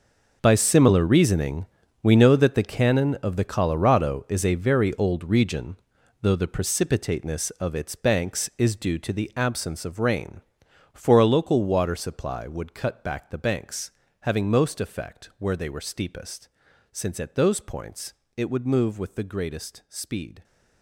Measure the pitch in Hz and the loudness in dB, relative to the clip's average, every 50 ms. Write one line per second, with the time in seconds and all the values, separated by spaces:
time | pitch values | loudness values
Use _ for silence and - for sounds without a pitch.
0 | _ _ _ _ _ _ _ _ - 113 110 104 - - - 160 139 120 98 90 | _ _ _ _ _ _ _ _ 4 4 4 4 2 4 4 6 6 8 6 4
1 | 85 82 123 170 180 117 98 80 73 67 71 80 95 _ _ _ _ _ _ _ | 4 4 4 4 4 4 2 0 0 -4 -6 -8 -10 _ _ _ _ _ _ _
2 | - 110 110 113 120 127 139 139 143 131 - 120 101 - - - 123 123 127 135 | 4 6 8 8 8 8 8 6 4 2 2 0 -2 -2 -2 0 2 2 2 2
3 | 139 143 135 - - 104 90 92 95 - - - 92 82 80 78 92 107 123 104 | 0 0 -2 -2 -4 -4 -2 -2 -4 -2 0 0 0 0 2 2 4 4 4 4
4 | 80 71 67 69 - - 101 92 95 95 90 85 92 123 139 131 107 95 - - | 2 0 -2 -6 -4 -4 -4 0 2 0 0 0 0 0 2 2 2 0 0 0
5 | 104 92 90 85 85 82 104 120 117 92 - 73 60 58 95 _ _ _ _ _ | 0 0 0 -2 -2 2 2 2 2 2 -2 -6 -6 -8 -14 _ _ _ _ _
6 | _ _ _ _ - 101 95 87 90 82 - - 90 - - - 190 - - 104 | _ _ _ _ 0 2 2 2 0 -4 -4 -6 -4 -4 -2 -2 0 0 -2 -2
7 | - - 85 76 - 80 78 - - - - _ 92 87 78 80 76 - - _ | -2 -4 -4 -4 -4 -6 -6 -6 -6 -10 -6 _ -6 -4 -4 -6 -6 -8 -12 _
8 | - 123 110 90 87 92 - - - - _ - 120 117 104 - - 95 85 82 | 0 0 0 2 -2 -4 -6 -8 -8 -8 _ 0 0 0 0 -2 -4 -4 -4 -4
9 | - - 98 101 107 - _ 123 123 123 113 - - 90 80 - - 90 82 104 | -4 -6 -6 -6 -6 -6 _ -4 -4 -4 -4 -6 -8 -8 -8 -8 -10 -10 -6 -2
10 | 113 120 113 76 - 50 - - _ _ _ _ _ _ _ _ _ _ _ - | -2 -2 -2 -2 -6 -10 -16 -20 _ _ _ _ _ _ _ _ _ _ _ -6
11 | - - 120 117 113 110 127 156 160 - 156 123 104 95 92 92 90 87 85 - | 4 6 8 8 8 6 4 2 2 2 0 0 2 2 2 2 2 0 -2 -6
12 | - 90 80 - - 71 64 58 57 69 78 85 85 85 _ - - - - _ | -6 -10 -10 -10 -10 -8 -8 -8 -10 -10 -8 -8 -10 -10 _ -6 -6 -6 -6 _
13 | _ 90 69 67 _ _ - 80 - 113 104 76 - - - - - - _ _ | _ -8 -8 -8 _ _ -14 -6 -4 -4 -4 -4 -8 -12 -12 -12 -12 -12 _ _
14 | _ _ _ _ - 120 107 107 98 101 110 127 156 147 - - 98 - - - | _ _ _ _ -6 -2 -2 0 0 2 4 2 2 2 -2 -8 -8 -8 -6 -10
15 | - - - _ - - _ _ 101 98 92 85 85 76 69 73 - - - - | -10 -10 -14 _ -20 -20 _ _ -4 -4 -4 -4 -6 -8 -8 -10 -10 -10 -8 -6
16 | 101 85 - - - - - - - _ _ _ _ _ _ _ _ _ _ - | -8 -8 -8 -14 -14 -14 -16 -18 -20 _ _ _ _ _ _ _ _ _ _ -8
17 | - 98 87 - 82 76 _ - 147 190 208 - _ - - 69 53 55 - - | -8 -8 -6 -6 -10 -6 _ 0 2 2 0 -2 _ -10 -12 -12 -12 -12 -14 -14
18 | - - _ _ _ _ _ - 120 - 127 127 123 127 135 127 120 113 107 104 | -16 -16 _ _ _ _ _ -8 -6 -4 -4 -4 -2 0 2 2 2 0 -2 -6
19 | 95 - _ - 104 92 95 98 90 82 73 76 - - _ - _ _ - - | -8 -8 _ -10 -10 -8 -6 -6 -6 -6 -8 -10 -14 -14 _ -20 _ _ -16 -16
20 | - _ 120 98 78 55 50 - _ _ _ _ _ _ _ _ | -10 _ -8 -8 -8 -10 -16 -20 _ _ _ _ _ _ _ _